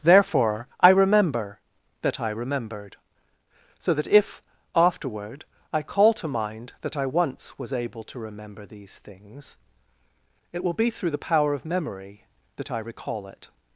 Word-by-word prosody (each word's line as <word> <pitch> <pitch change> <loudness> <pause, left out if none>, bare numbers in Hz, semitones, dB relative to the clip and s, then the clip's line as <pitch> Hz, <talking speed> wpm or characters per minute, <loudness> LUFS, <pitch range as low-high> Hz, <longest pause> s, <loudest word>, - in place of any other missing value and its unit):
Therefore, 125 - +5
I 180 - +10
remember 190 - +3 0.4
that - - -1
I 110 - -2
remembered, 115 -4 -6 0.8
so - - +1
that 150 -1 -3
if 210 -1 +4 0.3
afterward 135 - 0 0.3
I 155 -1 -1
call 210 +6 +5
to 165 - -6
mind 115 -2 -5
that - - -6
I 135 - 0
once 145 +1 -2
was - - -7
able 120 -2 -5
to 125 - -11
remember 105 -2 -11
these 100 -2 -12
things 105 +8 -15 1.0
it 175 +1 -5
will 175 -2 0
be 225 +5 +2
through 190 -7 -3
the 145 - -2
power 150 -3 +1
of 145 - -6
memory 110 - -6 0.3
that - - -7
I 115 - -3
recall 110 -2 -7
it. 95 - -16
130 Hz, 155 wpm, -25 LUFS, 105-170 Hz, 1.0 s, I